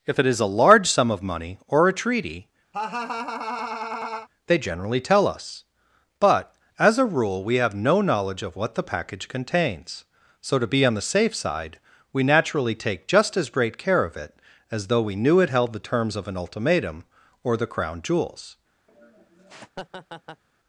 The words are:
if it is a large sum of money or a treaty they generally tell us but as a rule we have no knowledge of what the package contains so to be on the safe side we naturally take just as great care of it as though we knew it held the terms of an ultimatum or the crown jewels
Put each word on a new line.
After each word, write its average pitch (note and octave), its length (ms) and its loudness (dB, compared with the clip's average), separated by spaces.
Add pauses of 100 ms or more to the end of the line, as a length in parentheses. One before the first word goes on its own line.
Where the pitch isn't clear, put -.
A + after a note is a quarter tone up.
if C#3+ 120 0
it C3+ 80 4
is A#2+ 140 2
a G2+ 180 0
large F#3 300 8
sum A#2+ 240 2
of F#2+ 100 -2
money F2 460 -6
or D#3+ 220 4
a F#3 40 -2
treaty F#3 540 -6 (2000)
they F3 120 2
generally G2 420 -4
tell F#3+ 260 2
us - 380 -8 (540)
but D#3+ 360 2 (240)
as G#3+ 180 4
a C4 80 2
rule A2 380 0
we A#2 140 0
have A#2 180 0
no C#3 260 2
knowledge G#2 420 -2
of F#2 120 -8
what G#2 220 -4
the F3+ 80 -4
package - 420 -8
contains B2+ 800 -4 (360)
so - 200 -2
to A#2+ 60 0
be C3+ 180 2
on A#2+ 100 4
the G2+ 80 -4
safe G#3+ 320 0
side D#2+ 460 -6 (320)
we C3+ 100 0
naturally C#3 540 2
take - 320 -4
just G#3 280 2
as E3+ 140 -2
great A#2 300 0
care F3 260 2
of E2 100 -8
it D2+ 240 -14 (320)
as G2+ 180 -6
though A#2 120 4
we G#2 160 -2
knew D3 240 4
it F3 80 2
held B2 240 0
the G#2+ 140 -10
terms A2+ 300 -2
of G2+ 120 -6
an F#2+ 80 -8
ultimatum G2+ 720 -2 (360)
or A#2 140 0
the A2+ 160 -4
crown E2+ 300 -6
jewels - 560 -6 (2000)